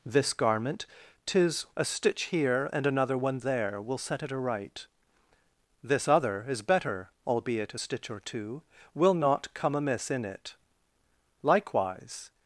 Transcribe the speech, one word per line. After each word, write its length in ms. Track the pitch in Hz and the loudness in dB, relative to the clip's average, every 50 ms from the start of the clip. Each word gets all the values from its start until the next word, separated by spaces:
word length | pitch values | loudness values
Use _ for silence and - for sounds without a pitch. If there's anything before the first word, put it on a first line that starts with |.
| _ | _
This 280 | 127 113 143 135 - - | 2 2 2 2 2 -2
garment 520 | - 135 113 110 110 113 135 - - - _ - - - - _ _ _ | 2 2 2 4 2 0 -4 -4 -6 -10 _ -14 -20 -20 -20 _ _ _
'tis 400 | - - 190 175 170 151 - - _ _ | 2 4 4 4 4 2 -2 -8 _ _
a 80 | - 156 | -4 -2
stitch 400 | - - - - 214 - - - | -2 -2 0 0 0 0 0 -6
here 440 | - 185 165 143 127 123 131 139 156 | -2 0 2 2 2 2 0 0 -2
and 160 | - 147 139 | -2 0 0
another 300 | 143 135 135 131 123 135 | 2 2 2 2 2 2
one 220 | 127 131 135 131 131 | 0 0 0 -2 -2
there 420 | 120 135 131 120 107 98 101 101 | -2 0 0 0 0 -2 -4 -6
will 160 | 104 117 131 | -4 -4 -6
set 260 | 120 - - 151 135 156 | -6 -4 -4 -4 -4 -4
it 80 | 131 | -6
aright. 560 | 131 131 127 127 113 104 98 - _ - - _ _ _ _ _ _ _ _ _ _ _ _ _ _ _ _ _ _ _ - | -4 -4 -2 -2 -2 -4 -6 -10 _ -16 -16 _ _ _ _ _ _ _ _ _ _ _ _ _ _ _ _ _ _ _ 0
This 240 | 117 139 127 - | 0 0 0 4
other 380 | 147 147 165 135 113 98 98 107 | 4 4 4 4 0 -4 -4 -4
is 140 | 135 135 110 | -6 -6 -6
better, 480 | 104 - 185 180 - 143 104 92 92 - _ _ _ | 0 2 2 2 2 -2 -6 -6 -8 -12 _ _ _
albeit 480 | - 123 117 - 131 117 110 104 - - | -2 -2 0 0 0 -2 -2 -2 -4 -8
a 40 | |
stitch 340 | 113 - - 127 120 - - | -12 -8 -6 -6 -8 -6 -10
or 100 | 113 101 | -12 -10
two 420 | _ - - 113 104 107 123 151 _ _ _ - - - _ | _ -10 -8 -8 -8 -8 -10 -12 _ _ _ -20 -20 -14 _
will 200 | 143 170 190 185 | 4 4 4 4
not 340 | 170 147 139 143 - - - _ | 6 4 4 4 2 0 -10 _
come 200 | - - 151 139 | -2 -2 0 0
amiss 360 | 147 147 143 123 107 - - | 0 0 0 -2 -2 -2 -4
in 140 | 135 127 113 | -2 -2 -2
it, 300 | 98 95 - _ - - _ _ _ _ _ _ _ _ _ _ _ _ _ _ _ _ _ | -6 -8 -10 _ -18 -20 _ _ _ _ _ _ _ _ _ _ _ _ _ _ _ _ _
likewise 880 | - 143 175 208 - - - 110 95 92 92 - - 117 - - - - _ _ _ | 4 4 4 4 4 2 0 0 0 0 -4 -8 -14 -16 -16 -16 -16 -18 _ _ _